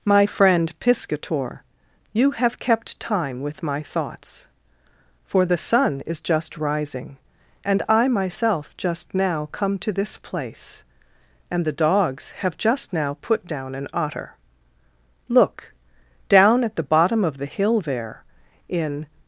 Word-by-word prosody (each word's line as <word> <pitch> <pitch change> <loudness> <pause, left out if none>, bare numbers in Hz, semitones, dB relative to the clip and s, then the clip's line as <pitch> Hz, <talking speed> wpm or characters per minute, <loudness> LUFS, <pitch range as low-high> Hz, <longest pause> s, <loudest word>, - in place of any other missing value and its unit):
My 200 0 +6
friend 180 -5 +3
Piscator, 150 - -1 0.5
you 250 +6 +3
have 245 -3 0
kept 230 -2 0
time 160 - -2
with 145 +6 -7
my 150 -2 -3
thoughts; - - -7 0.8
for 185 -1 +3
the 175 -2 +1
sun 135 -1 +3
is 165 -1 -5
just 160 0 -1
rising, 145 -3 -4 0.5
and 200 0 +1
I 225 +3 +5
myself 195 - -1
just 175 -2 -4
now 180 -6 0
come 200 -1 -1
to 205 +3 -3
this 200 +3 -2
place, 135 -11 -9 0.7
and 175 -1 -1
the 155 -1 -3
dogs 160 -3 +1
have 185 -3 -2
just 230 -1 +1
now 145 -3 -1
put 225 -5 -1
down 135 -5 -6
an 140 +1 -6
Otter. 155 -3 -4 0.9
Look! - - +2 0.6
down 205 +6 +8
at 225 - -3
the 155 -4 -3
bottom 180 +7 +4
of 150 -5 -2
the 140 - -5
hill 205 +9 +1
there, 125 - -6 0.5
in 155 -3 -3
170 Hz, 140 wpm, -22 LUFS, 150-200 Hz, 0.9 s, down